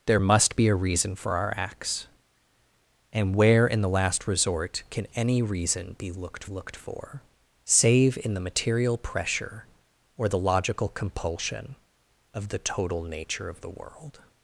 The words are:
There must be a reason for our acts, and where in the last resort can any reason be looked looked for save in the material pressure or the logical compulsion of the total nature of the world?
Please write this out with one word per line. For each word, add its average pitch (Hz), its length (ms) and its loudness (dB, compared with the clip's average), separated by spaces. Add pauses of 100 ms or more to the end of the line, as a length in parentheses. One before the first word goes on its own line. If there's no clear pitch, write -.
There 110 120 4
must 101 380 4
be 113 140 4
a 104 60 4
reason 92 400 0
for 92 200 -4
our 101 220 -2
acts, - 500 -8 (1040)
and 98 220 0
where 113 320 8
in 113 140 0
the 98 80 2
last 95 380 0
resort 90 640 -2
can 107 240 -6
any 120 280 2
reason 90 560 -4
be 95 120 -8
looked 90 340 -12
looked 95 320 -12
for - 460 -12 (420)
save 127 600 6
in 110 100 0
the 92 60 -2
material 117 580 0
pressure - 680 -6 (520)
or 110 100 0
the 95 100 0
logical 95 500 0
compulsion 104 880 -6 (580)
of 104 140 -8
the 101 100 -6
total 85 460 -4
nature 82 440 -8
of - 120 -12
the 90 100 -12
world? - 500 -16 (240)